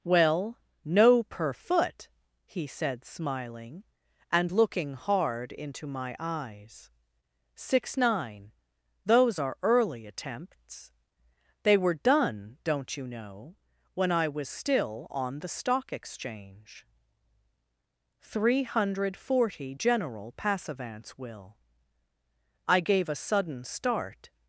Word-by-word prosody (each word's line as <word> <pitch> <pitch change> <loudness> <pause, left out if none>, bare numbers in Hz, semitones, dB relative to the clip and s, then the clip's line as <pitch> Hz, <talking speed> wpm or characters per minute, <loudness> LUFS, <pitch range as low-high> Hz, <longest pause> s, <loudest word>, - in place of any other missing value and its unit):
Well, 175 +5 +4 0.3
no 225 +9 +7
per 160 -9 -3
foot 345 - -1 0.4
he 170 -6 -6
said, 130 -2 -4
smiling, 130 - -7 0.5
and 175 0 +3
looking 180 -8 +1
hard 130 -7 -1
into 150 0 -9
my 130 -2 -6
eyes;" 130 -11 -8 0.7
six 260 +1 -1
nine 135 - 0 0.5
those 230 -4 +5
are 135 -2 -2
early 215 - +3
attempts. 65 -11 -12 0.7
They 210 -1 +7
were 180 -3 +2
done, 135 - +2
don't 145 -4 -2
you 135 -2 -7
know, 115 - -12 0.4
when 185 -1 +1
I 165 -2 +2
was 145 -2 -6
still 125 - -1
on 135 +1 -4
the 180 - -8
Stock 255 +8 -1
Exchange." 105 -3 -11 1.3
Three 240 +5 +1
hundred 200 -4 -1
forty 205 - -1
GENERAL 135 - -1
PASSAVANT'S 135 - -5
WILL. 110 -5 -13 1.1
I 180 0 +6
gave 185 -1 +2
a 150 - -1
sudden 160 - -2
start. 125 - -4
155 Hz, 110 wpm, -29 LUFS, 125-200 Hz, 1.3 s, no